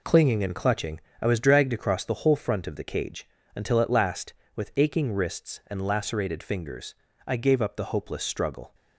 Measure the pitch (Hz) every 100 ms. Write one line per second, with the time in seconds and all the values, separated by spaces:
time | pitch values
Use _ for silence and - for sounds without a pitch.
0 | - 165 147 110 98 90 131 113 80 78
1 | _ _ 120 117 135 143 135 120 - 92
2 | - 107 156 147 - 104 85 76 73 92
3 | 69 - - _ _ - 107 117 117 117
4 | 95 - - - _ - 104 - 151 -
5 | 139 98 87 - - - _ 98 98 104
6 | - 110 95 80 - 98 78 62 - -
7 | _ _ - 123 131 131 107 - 98 107
8 | - 76 - - 80 62 62 _ _